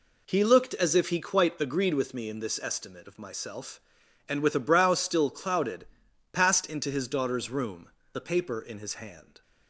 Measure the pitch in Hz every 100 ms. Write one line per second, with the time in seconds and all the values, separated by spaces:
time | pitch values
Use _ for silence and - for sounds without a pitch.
0 | _ _ - 190 214 254 254 - 175 165
1 | - 170 - 190 175 - 143 151 190 143
2 | 123 127 110 107 110 - 131 - 101 90
3 | 87 - 98 92 113 104 - - _ _
4 | _ _ - 143 147 143 120 170 185 175
5 | - 165 139 - 190 180 127 90 - _
6 | _ _ _ - 185 190 - 156 139 139
7 | 127 139 127 123 107 135 117 87 - _
8 | _ 135 - 175 170 113 120 104 104 -
9 | 107 85 - - _ _